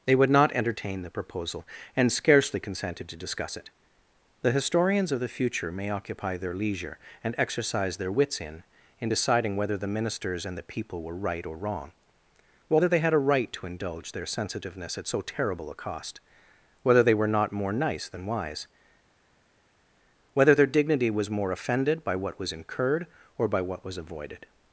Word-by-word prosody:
They 130 Hz, -, +7 dB
would 135 Hz, 0 st, +6 dB
not 140 Hz, +2 st, +7 dB
entertain 105 Hz, -6 st, -2 dB
the 85 Hz, -, -11 dB
proposal, -, -, -7 dB, 0.3 s
and 125 Hz, -2 st, +5 dB
scarcely 145 Hz, +1 st, +6 dB
consented 90 Hz, -4 st, -7 dB
to 80 Hz, -, -9 dB
discuss 90 Hz, +2 st, -5 dB
it. -, -, -13 dB, 0.7 s
The -, -, +4 dB
historians 175 Hz, +7 st, +3 dB
of 135 Hz, -, +1 dB
the 125 Hz, -, -2 dB
future 120 Hz, -8 st, -2 dB
may 100 Hz, +3 st, -5 dB
occupy 100 Hz, -2 st, -5 dB
their 90 Hz, 0 st, -5 dB
leisure 100 Hz, -2 st, -4 dB, 0.3 s
and -, -, -3 dB
exercise 95 Hz, -3 st, -1 dB
their 95 Hz, -1 st, -4 dB
wits 140 Hz, +5 st, +2 dB
in 80 Hz, +2 st, -11 dB, 0.4 s
in 115 Hz, -, -3 dB
deciding 110 Hz, -2 st, +2 dB
whether 105 Hz, 0 st, -1 dB
the 100 Hz, -, -5 dB
Ministers 100 Hz, -4 st, -3 dB
and 90 Hz, -, -7 dB
the -, -, -9 dB
people 100 Hz, -7 st, -8 dB
were 85 Hz, +1 st, -8 dB
right 85 Hz, -3 st, -4 dB
or 80 Hz, -, -8 dB
wrong; 100 Hz, -6 st, -6 dB, 0.8 s
whether 160 Hz, +3 st, +6 dB
they 175 Hz, -1 st, +4 dB
had 165 Hz, 0 st, +2 dB
a 150 Hz, -3 st, +5 dB
right 135 Hz, -5 st, +3 dB
to -, -, -8 dB
indulge 90 Hz, -2 st, -8 dB
their -, -, -6 dB
sensitiveness -, -, -5 dB
at -, -, -8 dB
so -, -, -1 dB
terrible -, -, -4 dB
a -, -, -11 dB
cost; -, -, -9 dB, 0.6 s
whether 125 Hz, -2 st, +8 dB
they 115 Hz, -, +7 dB
were 110 Hz, 0 st, +2 dB
not 105 Hz, -1 st, +2 dB
more 100 Hz, -1 st, -3 dB
nice 155 Hz, +7 st, -1 dB
than 90 Hz, 0 st, -12 dB
wise; 100 Hz, -9 st, -5 dB, 1.6 s
whether 140 Hz, +2 st, +8 dB
their 145 Hz, -1 st, +7 dB
dignity 150 Hz, -4 st, +3 dB
was 105 Hz, -1 st, -1 dB
more 100 Hz, -3 st, -1 dB
offended 135 Hz, -, 0 dB
by 90 Hz, -, -1 dB
what 95 Hz, +1 st, -6 dB
was 95 Hz, -3 st, -3 dB
incurred 130 Hz, -, -2 dB, 0.3 s
or -, -, +2 dB
by -, -, 0 dB
what 90 Hz, 0 st, -6 dB
was 95 Hz, 0 st, -8 dB
avoided. 80 Hz, -4 st, -11 dB
105 Hz, 180 wpm, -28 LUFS, 90-135 Hz, 1.6 s, whether